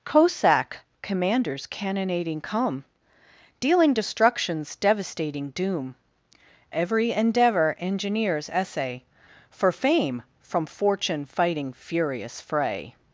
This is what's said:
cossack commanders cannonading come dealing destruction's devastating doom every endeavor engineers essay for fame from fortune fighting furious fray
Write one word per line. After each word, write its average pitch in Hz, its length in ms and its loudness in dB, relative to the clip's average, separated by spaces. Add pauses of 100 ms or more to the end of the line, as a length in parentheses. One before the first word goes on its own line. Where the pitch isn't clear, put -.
cossack 196 720 4 (220)
commanders 185 640 -2
cannonading 180 760 -4
come 208 420 -2 (760)
dealing 311 340 4
destruction's 208 840 0
devastating 156 720 -2
doom 156 460 -4 (760)
every 220 400 0
endeavor 220 680 2
engineers 196 760 -2
essay 139 500 -4 (460)
for 185 240 0
fame 180 480 0 (200)
from 165 240 -2
fortune 190 600 -2
fighting 151 480 -2
furious 139 680 -4
fray 113 560 -4 (180)